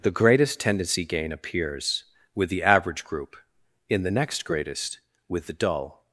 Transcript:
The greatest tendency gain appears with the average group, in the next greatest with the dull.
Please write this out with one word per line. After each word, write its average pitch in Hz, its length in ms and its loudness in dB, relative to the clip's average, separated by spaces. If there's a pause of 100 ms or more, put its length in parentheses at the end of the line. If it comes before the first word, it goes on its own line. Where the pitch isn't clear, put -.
The 104 60 4
greatest 123 500 4
tendency 92 460 0
gain 80 260 -4
appears 76 720 -6 (280)
with 95 160 -2
the 87 140 -4
average 92 400 4
group, 71 320 -8 (520)
in 101 140 0
the 92 80 -2
next 120 380 -2
greatest - 560 -6 (260)
with 87 200 -4
the 82 60 -10
dull. 78 600 -4